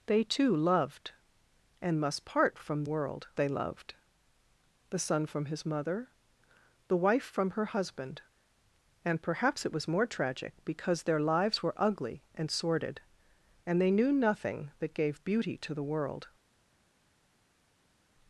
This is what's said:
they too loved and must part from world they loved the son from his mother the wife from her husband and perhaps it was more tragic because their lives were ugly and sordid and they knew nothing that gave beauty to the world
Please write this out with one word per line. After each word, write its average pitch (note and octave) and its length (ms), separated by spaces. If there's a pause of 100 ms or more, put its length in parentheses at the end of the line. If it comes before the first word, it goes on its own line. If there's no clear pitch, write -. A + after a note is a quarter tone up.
they A3 160
too B3+ 320
loved D#3 560 (680)
and E3+ 180
must D3 260
part - 320
from D3 280
world D3 500
they C#3+ 140
loved - 480 (920)
the F#3 100
son D#3 260
from D3+ 200
his D3+ 200
mother D#3+ 440 (800)
the F#3 100
wife G3+ 260
from F#3+ 280
her G#3+ 140
husband E3 560 (840)
and E3 160
perhaps A#3 440
it - 60
was D3+ 160
more F3+ 180
tragic - 480 (120)
because E3 380
their D#3 180
lives E3 420
were - 180
ugly F3 400 (140)
and D#3 160
sordid E3 480 (640)
and F3 160
they F#3 120
knew A#3 200
nothing G#3 680
that D#3+ 160
gave D3+ 280
beauty G3+ 340
to - 180
the D3 80
world D3 460 (2000)